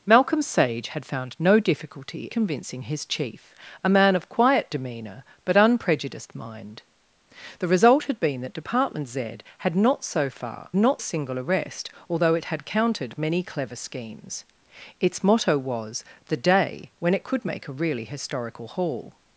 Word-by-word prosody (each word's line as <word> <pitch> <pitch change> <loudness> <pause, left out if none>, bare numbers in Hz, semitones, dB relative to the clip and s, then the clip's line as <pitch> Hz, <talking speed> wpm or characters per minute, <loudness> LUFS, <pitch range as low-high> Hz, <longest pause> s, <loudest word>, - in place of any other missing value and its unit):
Malcolm 265 +8 +6
Sage 120 - +1
had 155 - -8
found 130 -2 -6
no 190 +6 +6
difficulty 155 -7 -4
convincing 150 - -3
his 150 +2 -5
chief, - - -5 0.3
a - - +4
man 195 -1 +7
of 180 - -8
quiet 255 +4 +3
demeanour, 125 -4 -8 0.2
but 180 - +1
unprejudiced 200 - +3
mind. 110 -1 -13 0.8
The 180 - -2
result 235 +10 +7
had 275 -6 -4
been 145 -6 -1
that 130 - -9
Department 160 - -2
Z 120 -2 -6 0.2
had 185 -1 -1
not 245 +8 +3
so 145 -5 -1
far 120 -2 -11
not 245 +8 +3
a - - -8
single 140 -6 -4
arrest, 180 +9 -3 0.2
although 165 -1 +3
it 165 -1 -3
had 155 -3 -6
countered 215 - -1
many 160 +4 -1
clever 135 -7 -7
schemes. 115 -2 -9 0.5
Its 180 - 0
motto 200 -5 +4
was 120 -4 -5 0.2
"The 155 - -2
Day" 185 +1 +2
when 175 +2 +2
it 195 - -3
could 265 -2 -3
make 165 -4 -6
a 140 -1 -10
really 150 -8 -2
historical 120 -2 -7
haul. 175 +6 -5
160 Hz, 160 wpm, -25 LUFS, 130-195 Hz, 0.8 s, man